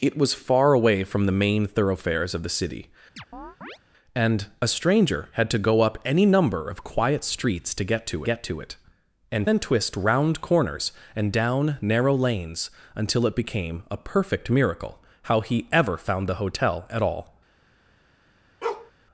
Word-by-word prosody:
It 140 +2 +1
was 140 -3 +3
far 135 +1 +4
away 115 -6 +4
from 100 +1 -1
the - - +2
main 100 +2 +2
thoroughfares 100 -2 -1
of - - -4
the - - -7
city, - - -4 1.3
and 115 -4 +1 0.2
a 120 - +3
stranger 180 - +2
had 115 -1 0
to 115 - +2
go 110 +2 +3
up 110 -1 +2
any 160 +11 +4
number 190 -5 +3
of - - -14
quiet - - 0
streets 85 - -2
to 100 - -3
get 115 +2 -2
to - - -5
get 115 0 -2
to - - -6
it, - - -12 0.5
and - - -2
and 215 -1 +3
twist 105 - 0
round 130 +10 +2
corners 170 -3 +1 0.2
and 105 -1 -1
down 130 +7 +1
narrow 120 +6 +2
lanes 105 -11 -2 0.2
until 115 +3 +1
it 110 - -4
became 95 -8 -4
a - - -5
perfect 195 -8 -2
miracle 130 +1 0 0.2
how 110 -1 +2
he 115 +1 -3
ever 165 +1 +4
found 95 -1 -3
the 95 +2 -3
hotel 100 -1 -2
at - - -2
all. - - -4
115 Hz, 165 wpm, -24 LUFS, 105-135 Hz, 1.3 s, far